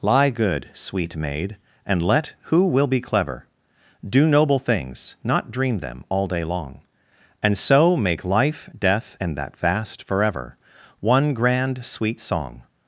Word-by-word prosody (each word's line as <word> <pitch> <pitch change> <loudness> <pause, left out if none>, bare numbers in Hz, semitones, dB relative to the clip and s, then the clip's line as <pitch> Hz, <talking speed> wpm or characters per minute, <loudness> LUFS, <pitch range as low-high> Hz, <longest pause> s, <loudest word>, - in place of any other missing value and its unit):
lie 140 +2 +5
good, 110 -6 -1
sweet 85 -3 -3
maid, 80 +7 -5 0.3
and 95 -4 0
let 150 - +1
who 175 +4 +4
will 140 -5 +3
be 130 -1 +1
clever; - - -2 0.6
Do 135 +9 +5
noble 145 -2 +5
things, 105 - -2
not - - 0
dream 130 -3 -1
them, 65 -7 -10
all 95 +1 0
day 85 -2 -3
long: 80 -5 -6 0.6
And 105 -1 +4
so 150 - +5
make 95 - -1
life, 130 +12 +1
death, 100 +4 0
and 85 -5 -3
that 70 -1 -8
vast 110 0 -2
forever 95 - -1 0.4
One 135 +7 +3
grand, 125 +1 0
sweet 110 +1 -2
song. 60 -7 -5
105 Hz, 150 wpm, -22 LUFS, 85-130 Hz, 0.6 s, lie